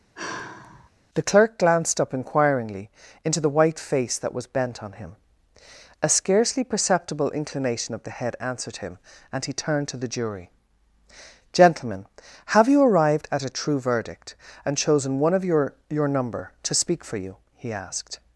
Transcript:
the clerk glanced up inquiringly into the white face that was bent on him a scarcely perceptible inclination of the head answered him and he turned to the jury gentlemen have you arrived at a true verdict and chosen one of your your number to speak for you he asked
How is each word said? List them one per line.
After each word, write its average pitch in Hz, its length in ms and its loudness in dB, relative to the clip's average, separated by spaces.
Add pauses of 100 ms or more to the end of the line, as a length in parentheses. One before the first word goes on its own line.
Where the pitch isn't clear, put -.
(1120)
the 156 80 0
clerk 220 360 4
glanced 170 420 2
up 143 140 0
inquiringly 123 760 0 (360)
into 160 160 0
the 147 100 2
white 160 260 4
face 127 400 -2
that - 160 -6
was 123 120 -8
bent 127 360 -4
on 101 120 -12
him 92 220 -16 (880)
a 156 60 0
scarcely 220 560 2
perceptible 170 680 0
inclination 135 640 -4
of 107 100 -10
the 110 60 -12
head 117 300 -6
answered 120 380 -8
him 90 200 -10 (320)
and 135 140 -6
he 135 80 -8
turned 143 380 -4
to 131 80 -10
the 123 100 -6
jury 107 420 -6 (1000)
gentlemen 127 540 4 (420)
have 220 220 4
you 285 120 6
arrived 156 480 4
at 139 140 -2
a 127 60 -4
true 143 300 -2
verdict 120 560 -4 (280)
and 139 140 -2
chosen 135 420 0
one 160 140 2
of 190 100 0
your 156 300 0 (160)
your 151 180 0
number 127 540 -4
to - 120 -4
speak - 300 -2
for - 140 -8
you 95 180 -10 (220)
he 117 160 -8
asked - 460 -12 (160)